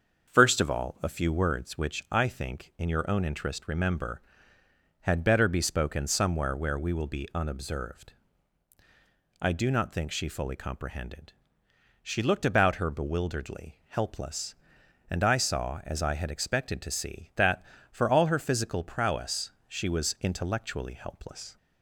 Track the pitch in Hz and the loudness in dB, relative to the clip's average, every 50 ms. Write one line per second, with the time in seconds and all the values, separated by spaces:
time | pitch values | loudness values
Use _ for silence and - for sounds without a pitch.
0 | _ _ _ _ _ _ - 123 127 123 - - 92 73 64 60 64 64 - - | _ _ _ _ _ _ 8 8 8 8 6 2 2 0 0 -2 -2 -6 -6 -4
1 | - - - - 82 82 78 82 92 85 71 62 64 - - - 78 76 - - | -4 -4 -2 0 0 2 2 2 2 2 2 -2 -6 -10 -6 -4 -4 -4 -4 -6
2 | - _ - 110 127 123 - - 69 64 64 - - - _ - 82 85 82 80 | -8 _ 0 0 0 0 -2 -6 -6 -6 -6 -10 -12 -18 _ -4 -2 0 0 0
3 | - - 101 101 92 78 71 - - 76 64 - - - 78 82 92 92 90 76 | 0 0 0 0 0 -2 -2 -2 -4 -6 -6 -6 -6 -4 0 0 2 2 0 0
4 | - 57 58 - _ _ _ _ - _ _ _ _ _ _ _ _ _ _ _ | -4 -6 -8 -10 _ _ _ _ -20 _ _ _ _ _ _ _ _ _ _ _
5 | _ - 87 85 82 110 113 110 117 95 87 90 82 - - 82 78 73 - 78 | _ 0 0 2 4 4 6 6 6 4 4 2 0 0 2 0 0 2 0 -2
6 | 71 73 - - 104 92 87 78 73 65 67 69 80 76 71 71 76 87 87 80 | -2 -2 0 2 2 2 2 0 0 -2 -2 -2 -2 -2 -2 0 0 -2 0 -2
7 | 78 73 71 69 69 - - 85 80 76 69 65 67 - 80 69 60 57 - - | -2 -4 -4 -8 -8 -4 -4 -2 -2 -2 -4 -6 -6 -6 -6 -6 -6 -8 -12 -18
8 | - - _ _ _ _ _ _ _ _ _ _ _ _ - _ _ _ _ _ | -20 -20 _ _ _ _ _ _ _ _ _ _ _ _ -20 _ _ _ _ _
9 | _ _ _ _ _ _ _ _ - 92 85 82 113 127 135 120 95 - - - | _ _ _ _ _ _ _ _ 0 0 2 2 2 2 2 2 0 0 -2 -4
10 | 78 73 - - 82 76 - - 76 65 65 - - 69 65 - 69 65 - 69 | -2 -2 -4 -4 -6 -6 -4 -4 -4 -4 -4 -6 -8 -8 -8 -6 -8 -8 -6 -8
11 | 62 60 - - 76 - _ _ _ _ _ _ _ _ _ _ _ _ _ _ | -8 -10 -12 -14 -16 -20 _ _ _ _ _ _ _ _ _ _ _ _ _ _
12 | _ - - 117 107 143 202 - - 127 92 110 98 92 - - 90 78 71 73 | _ -6 -4 0 2 2 2 2 2 4 6 6 6 6 4 2 -2 -2 0 -2
13 | 73 71 80 87 90 87 82 76 69 - - - - 78 - _ _ _ - - | -2 0 0 0 0 0 -2 -6 -6 -8 -10 -10 -12 -14 -18 _ _ _ -2 -2
14 | 110 - - - 69 67 - - - - - _ _ _ _ _ _ _ _ _ | -2 -2 -4 -8 -8 -6 -6 -8 -8 -8 -12 _ _ _ _ _ _ _ _ _
15 | _ - 87 87 95 110 127 127 - - - 65 62 62 69 - - - 78 73 | _ -4 0 2 4 4 4 4 2 0 0 0 -2 -4 -6 -8 -6 -6 -2 0
16 | 82 73 73 73 82 76 73 - - - - 131 143 - - 65 - - - - | 0 0 0 -2 -4 -6 -4 -6 -4 -2 -2 -4 -2 -4 -8 -8 -6 -6 -6 -6
17 | - 71 - - 82 _ _ - 101 92 92 - - - - - - _ _ - | -6 -8 -10 -12 -16 _ _ 4 4 4 4 0 -6 -20 -20 -20 -20 _ _ 0
18 | 123 110 127 151 170 156 165 143 - - 131 117 117 - - 90 87 - - - | 2 6 6 6 6 4 2 0 0 0 0 0 0 -2 -2 -4 -4 -4 -2 0
19 | 117 107 80 60 60 - - - - - _ _ _ _ - - - 92 85 82 | 0 0 0 -2 -2 -4 -6 -6 -6 -8 _ _ _ _ -8 -4 -2 0 0 2
20 | 76 - - _ - 95 87 - 87 90 107 113 - - - 71 64 62 64 - | 0 0 -2 _ -2 -2 -2 -2 -2 -4 -4 -4 -6 -6 -6 -6 -6 -6 -8 -10
21 | - 50 - _ - - - - - - - _ _ _ _ _ | -12 -12 -12 _ -16 -16 -14 -14 -16 -16 -18 _ _ _ _ _